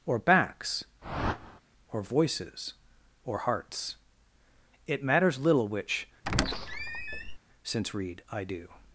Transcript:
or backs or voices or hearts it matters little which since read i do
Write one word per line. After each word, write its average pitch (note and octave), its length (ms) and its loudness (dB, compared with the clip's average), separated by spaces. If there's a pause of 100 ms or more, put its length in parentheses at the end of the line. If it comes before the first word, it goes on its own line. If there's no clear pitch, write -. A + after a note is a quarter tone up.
or B2+ 140 0
backs - 680 2 (1040)
or A2 120 -4
voices - 720 -2 (520)
or G#2+ 140 -2
hearts - 580 -4 (880)
it C#3 160 -2
matters D3 340 4
little C3+ 300 6
which - 400 -4 (1500)
since - 300 -2
read F#2 380 -4
i G#2+ 120 -4
do F2+ 260 -8 (260)